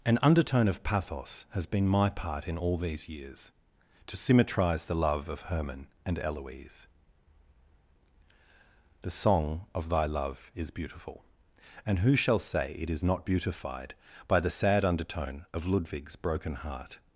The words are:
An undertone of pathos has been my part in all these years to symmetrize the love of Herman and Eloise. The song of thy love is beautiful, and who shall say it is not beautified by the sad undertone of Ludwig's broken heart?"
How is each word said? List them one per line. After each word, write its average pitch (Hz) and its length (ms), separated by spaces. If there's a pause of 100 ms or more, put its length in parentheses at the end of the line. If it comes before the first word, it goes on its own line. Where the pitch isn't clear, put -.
An 117 200
undertone 143 440
of 92 140
pathos - 680
has 90 160
been 98 200
my 101 220
part 78 380
in 82 100
all 87 220
these 80 320
years 69 420 (560)
to - 80
symmetrize 101 720
the 87 80
love 76 320
of 76 240
Herman 69 360 (180)
and 85 120
Eloise. 69 720 (2250)
The 92 100
song 85 540 (100)
of 82 140
thy 78 160
love 71 500
is 82 160
beautiful, - 540 (600)
and 98 140
who 123 160
shall 117 240
say 76 400
it 80 100
is 80 140
not 90 240
beautified 73 680 (320)
by 92 120
the 85 120
sad 101 340
undertone 80 680
of 85 120
Ludwig's 82 480
broken 78 420
heart?" 69 420 (160)